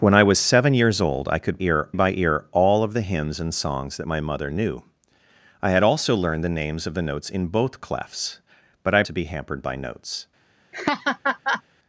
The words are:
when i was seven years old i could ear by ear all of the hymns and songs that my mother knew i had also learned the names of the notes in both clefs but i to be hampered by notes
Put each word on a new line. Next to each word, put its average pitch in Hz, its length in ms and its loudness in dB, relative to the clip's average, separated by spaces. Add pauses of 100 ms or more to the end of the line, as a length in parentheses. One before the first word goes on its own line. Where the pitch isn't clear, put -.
when 101 140 6
i 104 80 10
was 98 160 6
seven 139 340 4
years 117 260 2
old 69 300 -2
i 78 80 0
could 90 220 -4
ear 82 340 0
by 95 220 2
ear 82 360 0
all 98 320 4
of 107 120 -4
the 117 80 -2
hymns 78 380 -4
and 85 140 -4
songs 69 420 -6
that - 120 -8
my 78 160 -2
mother 73 280 -4
knew 80 340 -4 (760)
i 101 60 0
had 92 140 4
also 127 340 2
learned 82 260 0
the 87 60 -2
names 80 380 -4
of 80 80 -6
the 87 80 -2
notes 73 260 -4
in 92 200 -4
both 113 340 -4
clefs - 560 -10 (440)
but 95 120 0
i 104 100 6
to 90 80 -6
be 82 140 -4
hampered 73 360 -8
by 65 140 -6
notes - 500 -12 (1600)